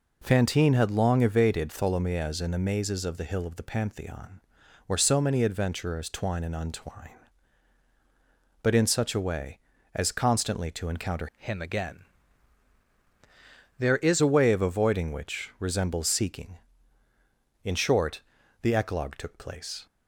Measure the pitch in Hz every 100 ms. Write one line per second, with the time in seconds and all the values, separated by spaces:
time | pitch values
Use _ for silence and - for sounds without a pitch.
0 | _ _ - 127 120 143 151 127 107 104
1 | 113 127 117 110 113 85 78 - 98 92
2 | 90 87 78 82 85 87 95 101 101 95
3 | 90 82 80 98 85 85 - 113 107 -
4 | - - - 98 _ _ _ - - 95
5 | - 143 143 135 113 98 95 87 90 82
6 | 78 - 98 85 82 82 82 - - -
7 | - - _ _ _ _ _ _ _ _
8 | _ _ _ _ _ _ 113 113 110 -
9 | 117 110 92 80 69 - _ _ _ -
10 | 90 - 123 117 - 98 85 - 85 85
11 | - 85 80 _ - 98 82 104 85 -
12 | - _ _ _ _ _ _ _ _ _
13 | _ _ _ _ - - _ _ 127 127
14 | 156 170 147 147 127 101 95 92 110 95
15 | 82 71 - - - _ 92 92 92 85
16 | 80 - 98 - - 90 _ _ _ _
17 | _ _ _ _ _ _ 98 90 - 120
18 | 78 - _ _ _ _ 113 110 - 87
19 | 71 - - _ - 76 - - - _